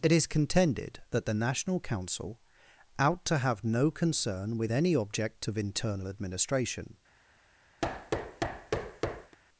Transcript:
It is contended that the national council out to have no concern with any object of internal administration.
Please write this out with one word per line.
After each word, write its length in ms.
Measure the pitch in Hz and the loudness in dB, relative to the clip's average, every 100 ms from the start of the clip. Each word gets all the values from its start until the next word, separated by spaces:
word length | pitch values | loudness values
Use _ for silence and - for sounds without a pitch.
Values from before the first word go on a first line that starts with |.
It 80 | 160 | 6
is 140 | 165 | 4
contended 760 | - 151 147 180 180 113 - - - | 4 2 4 6 4 2 -6 -12 -4
that 160 | 120 | -2
the 80 | - | 0
national 460 | 107 117 135 - 185 | 0 0 0 -2 -2
council 600 | - 104 90 - 85 120 _ _ - - - - | -2 -4 -4 -6 -8 -12 _ _ -20 -20 -16 0
out 260 | 139 180 | 0 2
to 140 | - 151 | 0 2
have 240 | 127 107 | 2 0
no 260 | 110 117 151 | 0 4 2
concern 680 | - 165 156 117 92 104 113 | 2 0 0 -2 -2 -4 -2
with 140 | 110 | 0
any 240 | 120 180 | 2 4
object 540 | 147 104 - 110 - - | 2 0 -2 -4 -4 -4
of 80 | 104 | -2
internal 520 | 101 - 113 98 95 | -2 -2 -2 -2 -6
administration. 920 | 95 95 92 - 135 120 - 87 - _ _ _ _ _ _ _ _ - - - - - - - - - - - - - - - - _ | -6 -6 -2 0 0 0 -4 -10 -16 _ _ _ _ _ _ _ _ -6 -6 -6 -6 -6 -6 -6 -6 -6 -6 -6 -6 -6 -6 -16 -20 _